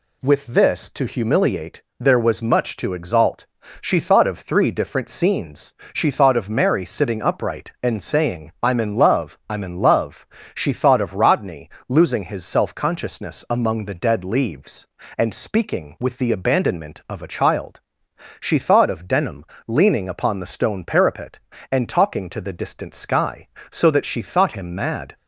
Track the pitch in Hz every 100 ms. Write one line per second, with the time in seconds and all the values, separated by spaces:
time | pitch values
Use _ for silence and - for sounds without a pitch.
0 | _ _ 131 139 - 135 170 90 - -
1 | 123 - 113 160 170 90 80 - _ _
2 | 123 127 117 107 113 165 - - 110 90
3 | 85 117 107 - - _ - - - 175
4 | - 202 101 87 - 170 143 95 101 135
5 | 120 - 180 170 80 73 - _ - -
6 | 156 135 135 123 98 110 185 113 90 -
7 | 131 110 131 180 101 76 - _ 123 110
8 | - 147 151 82 78 _ 123 123 107 104
9 | 165 110 78 - - 104 95 87 123 143
10 | 76 - _ - - - 147 123 143 127
11 | 101 95 117 180 101 76 73 - - 135
12 | 165 120 92 101 - 135 104 - 151 175
13 | 101 - 92 - - 120 113 113 101 90
14 | 117 113 92 120 120 69 - - - _
15 | - - 117 - - 226 220 90 76 -
16 | 127 - 120 101 104 156 147 87 76 -
17 | - 98 82 - 139 143 - - _ _
18 | _ _ - - - 147 - 214 127 82
19 | 90 131 131 71 - - - 117 202 123
20 | 92 90 117 98 90 - 117 98 85 160
21 | 175 - 85 - _ - - 135 117 -
22 | 202 - 92 117 95 87 98 - 92 -
23 | - 135 156 62 - - - - 165 143
24 | - 120 - 175 190 104 87 87 131 123
25 | 67 -